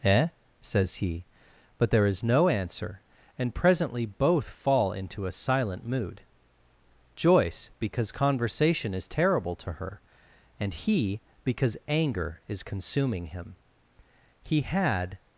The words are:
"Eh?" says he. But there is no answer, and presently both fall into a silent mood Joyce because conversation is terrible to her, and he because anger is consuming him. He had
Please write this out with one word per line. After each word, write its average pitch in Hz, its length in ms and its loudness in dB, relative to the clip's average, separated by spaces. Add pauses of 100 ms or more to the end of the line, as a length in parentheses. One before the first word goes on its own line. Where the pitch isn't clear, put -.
"Eh?" 113 260 4 (320)
says - 340 0
he. 87 300 -4 (520)
But 117 160 2
there 104 160 6
is 98 160 0
no 135 260 4
answer, 98 540 -4 (340)
and 123 180 -2
presently 156 520 2
both 143 420 0
fall 110 440 2
into 98 340 -6
a 90 60 -2
silent 107 520 -2
mood 113 360 -4 (960)
Joyce 156 540 2 (100)
because 110 320 -2
conversation 139 840 0
is - 140 -6
terrible 135 480 0
to - 160 -10
her, 92 280 -10 (600)
and 101 120 -2
he 113 480 0 (220)
because 123 340 0 (120)
anger 113 580 -2
is 98 160 -6
consuming 101 640 -4
him. 90 300 -12 (840)
He 156 200 -2
had 117 580 -2 (180)